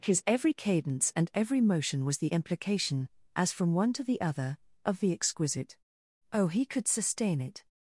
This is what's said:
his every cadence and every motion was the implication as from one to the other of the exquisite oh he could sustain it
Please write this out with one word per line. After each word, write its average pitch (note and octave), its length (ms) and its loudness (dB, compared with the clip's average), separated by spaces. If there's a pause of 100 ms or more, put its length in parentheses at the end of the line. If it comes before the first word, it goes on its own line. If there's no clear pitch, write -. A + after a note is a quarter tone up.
his F#3 220 2
every B3+ 280 2
cadence D3 600 0
and E3+ 180 2
every A#3 280 0
motion D#3 440 2
was C#3+ 120 0
the D#3 120 -2
implication E3+ 800 -2 (260)
as F3+ 180 2
from E3+ 220 2
one A3 200 2
to C4+ 100 -6
the B3+ 160 -2
other C#3+ 380 -2 (260)
of G3 160 0
the F#3+ 120 2
exquisite - 640 -2 (560)
oh G3+ 140 2
he G#3 180 0
could - 220 -2
sustain G3 540 0
it - 240 -10 (180)